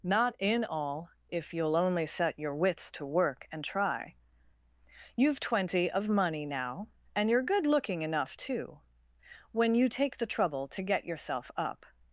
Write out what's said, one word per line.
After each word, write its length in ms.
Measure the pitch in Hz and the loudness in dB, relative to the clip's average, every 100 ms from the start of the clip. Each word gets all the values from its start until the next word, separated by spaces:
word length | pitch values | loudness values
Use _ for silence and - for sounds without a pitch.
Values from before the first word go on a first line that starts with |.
"Not 320 | 180 202 247 - | 2 2 2 0
in 260 | 196 233 | 0 2
all, 460 | 226 160 147 147 170 _ _ | 0 -2 -2 -4 -10 _ _
if 240 | 170 - | -6 -4
you'll 220 | 170 156 160 | -2 2 4
only 300 | 185 175 156 | 4 2 0
set 320 | - 165 - | 2 0 0
your 160 | 151 | -6
wits 340 | 143 185 170 - | 2 0 2 -4
to 120 | - | -4
work 420 | 143 160 165 131 - | -2 2 0 -2 -12
and 120 | 156 | -10
try. 520 | 147 190 196 117 - - _ _ - _ _ _ - - - | -6 -2 -2 -2 -8 -18 _ _ -20 _ _ _ -20 -20 -10
You've 240 | - 285 285 | 2 2 2
twenty 520 | - 214 185 185 175 | 0 0 2 2 2
of 180 | 196 208 | 0 0
money 340 | 208 180 156 147 | 2 2 0 -4
now, 400 | 139 127 139 220 _ - | -4 -4 -6 -12 _ -6
and 140 | 208 214 | -2 2
you're 140 | 240 | 2
good 240 | 254 403 294 | 2 2 4
looking 340 | 294 - 175 | 2 0 -4
enough, 380 | 156 156 135 - | 0 0 -2 -6
too, 420 | - 240 - 151 _ _ _ _ - - - | -6 -4 -6 -12 _ _ _ _ -20 -20 -6
when 240 | 220 226 | 0 4
you 140 | 233 254 | 4 4
take 280 | - 277 - | 2 -2 0
the 80 | |
trouble 440 | 226 - 180 139 135 | -4 0 0 0 -6
to 140 | - | -6
get 200 | 190 196 | -2 -2
yourself 480 | - 160 - 127 - - | -2 -4 -2 -4 -4 -4
up. 280 | 123 - - _ _ | -4 -6 -18 _ _